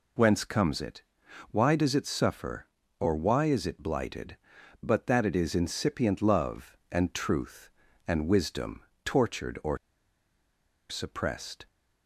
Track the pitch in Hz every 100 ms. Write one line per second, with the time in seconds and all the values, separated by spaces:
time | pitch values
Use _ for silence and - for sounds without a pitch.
0 | _ - 110 104 - 113 87 65 62 -
1 | _ _ _ - - 101 131 160 147 135
2 | - - 110 - 67 58 - _ _ _
3 | 85 78 87 127 156 127 85 - 76 71
4 | 65 - - - _ - - _ 117 113
5 | - 123 107 90 82 90 85 - 147 -
6 | 117 95 104 95 65 55 - _ _ 87
7 | 90 - - 78 - - - _ _ _
8 | - 82 78 101 80 - 55 - _ _
9 | - 143 117 - 64 - 76 71 _ _
10 | _ _ _ _ _ _ _ _ - -
11 | - - 80 58 - - - _ _ _